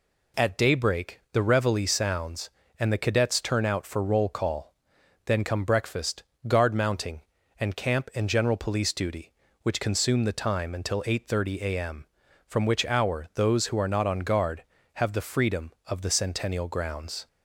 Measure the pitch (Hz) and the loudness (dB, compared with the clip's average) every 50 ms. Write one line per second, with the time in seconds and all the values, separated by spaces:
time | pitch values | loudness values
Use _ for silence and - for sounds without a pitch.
0 | _ _ _ _ _ _ _ - 120 107 92 - 117 127 151 135 120 110 90 87 | _ _ _ _ _ _ _ 0 0 0 2 2 4 4 4 4 2 2 0 0
1 | 90 - - _ _ _ - 117 104 107 120 131 127 127 113 104 101 92 - - | -4 -8 -14 _ _ _ 0 0 4 4 4 4 4 2 2 2 0 0 0 0
2 | 107 101 92 85 82 82 85 - - - _ _ _ _ _ _ 117 110 107 101 | 0 0 0 -2 -4 -6 -8 -10 -12 -14 _ _ _ _ _ _ 0 0 0 2
3 | - 120 107 123 123 - - - - - 131 117 110 107 101 95 - - - 107 | 0 2 2 2 2 2 0 -4 -2 0 0 0 2 2 0 -2 -4 -4 -4 -2
4 | 98 98 107 107 107 98 - - 98 85 78 76 - _ _ _ _ _ _ _ | 0 2 2 2 2 0 -2 -4 -4 -2 -4 -4 -8 _ _ _ _ _ _ _
5 | _ _ _ _ _ - 113 110 104 - 113 104 98 98 113 110 - - - 90 | _ _ _ _ _ 0 0 0 2 0 -2 -2 2 2 2 2 0 -2 -8 -6
6 | 80 - - - _ _ _ _ - 113 120 113 120 123 110 110 107 107 104 - | -6 -6 -8 -8 _ _ _ _ -2 2 4 4 4 4 4 2 0 0 0 -2
7 | - 87 80 78 _ _ _ _ _ _ _ _ 113 104 95 - - 127 123 131 | -6 -8 -10 -10 _ _ _ _ _ _ _ _ -4 -4 -2 -2 -2 0 0 0
8 | 131 - - 120 110 98 110 113 113 120 113 101 - 110 104 107 104 - - - | -2 -4 -4 -4 -2 2 2 2 4 4 0 0 0 -2 0 0 0 0 0 -2
9 | 98 87 82 82 - _ _ _ _ _ _ _ _ 117 - - - 110 98 - | -4 -4 -4 -8 -12 _ _ _ _ _ _ _ _ -2 -2 0 -2 0 0 0
10 | - 123 123 123 113 107 98 - - 113 101 90 85 82 87 90 90 - 101 101 | 2 2 2 2 2 0 -2 -2 -2 -2 -2 -2 -2 -4 -6 -6 -4 -4 -4 -2
11 | - 117 113 117 _ - 117 104 98 95 95 92 101 98 92 90 87 85 80 76 | 0 -2 -2 -2 _ 0 0 0 0 0 -4 -4 -2 -2 -2 -2 -4 -6 -8 -12
12 | 73 _ _ _ _ _ _ _ _ _ - 113 107 113 117 - - - 120 120 | -16 _ _ _ _ _ _ _ _ _ -2 0 2 2 2 0 0 0 0 2
13 | 113 98 85 76 82 - _ - 104 110 117 117 - - 117 107 98 95 101 104 | 2 0 -2 -4 -8 -6 _ 2 4 4 4 2 0 0 0 -2 0 0 0 0
14 | 107 101 92 92 90 87 107 107 92 82 82 82 - _ _ _ _ _ _ - | 0 0 0 -2 0 0 2 2 2 0 -2 -8 -14 _ _ _ _ _ _ -2
15 | 123 107 104 110 - - - 139 127 110 95 85 80 80 _ _ _ - 104 92 | -2 0 0 -4 -6 -2 0 0 2 2 0 -2 -6 -8 _ _ _ -8 -8 -4
16 | 92 92 - - 98 92 90 - - 98 92 90 87 85 - 90 82 80 76 76 | -2 -2 0 0 0 -2 -4 -4 -4 -2 -2 -2 -4 -4 -4 -4 -4 -4 -6 -8
17 | 80 80 - - - _ _ _ | -10 -10 -10 -12 -12 _ _ _